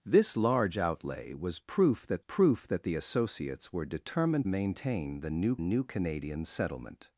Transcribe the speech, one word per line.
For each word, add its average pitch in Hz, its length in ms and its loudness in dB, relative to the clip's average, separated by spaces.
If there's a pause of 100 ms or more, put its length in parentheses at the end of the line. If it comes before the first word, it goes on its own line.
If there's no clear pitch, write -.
This 180 320 4
large 110 440 2
outlay 69 560 -2
was 85 240 -6
proof - 480 2
that 90 160 -2
proof - 480 2
that 92 160 -2
the 85 100 0
associates 78 800 -4
were 82 120 -2
determined 156 600 -2
maintain 95 760 -2
the 78 80 -6
new 92 300 0
new 101 240 0
Canadian 78 640 -4
settlement. 69 640 -6 (100)